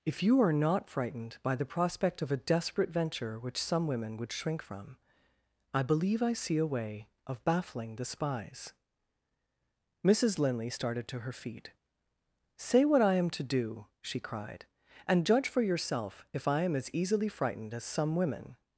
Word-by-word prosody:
If 160 +3 -3
you 250 +6 +7
are 185 -9 +5
not 155 +6 +2
frightened 115 -3 -5
by 130 +1 +1
the 145 - -2
prospect 175 +3 -1
of 155 - -4
a 140 - +2
desperate 170 - +1
venture 160 -10 -3
which 125 +2 -4
some 170 -1 +1
women 115 -6 -4
would 120 +1 -7
shrink 160 0 -3
from, 100 +6 -14 0.8
I 135 - +2
believe 185 - +2
I 235 - +3
see 185 -8 -1
a 160 - +3
way 110 -6 -5 0.2
of 130 -4 -8
baffling 125 -10 -2
the 125 - -5
spies." 135 -4 -5 1.3
Missus 205 0 +5
Linley 120 -5 0
started 120 -1 -4
to 125 - -6
her 125 +2 -7
feet. - - -11 0.8
"Say 250 +3 +5
what 290 -3 +6
I 195 -3 +6
am 175 -1 +2
to 155 - -4
do," 115 -5 -2
she - - -5
cried, - - -9 0.4
"and 175 -3 +3
judge 250 +5 +5
for 250 - +2
yourself 150 - -2
if 145 -1 -7
I 145 +3 +3
am 175 -6 +1
as 130 -1 -4
easily 205 +6 +1
frightened 120 - -4
as 120 -1 -7
some 155 +5 0
women." 180 -7 -2
150 Hz, 175 wpm, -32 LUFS, 120-180 Hz, 1.3 s, you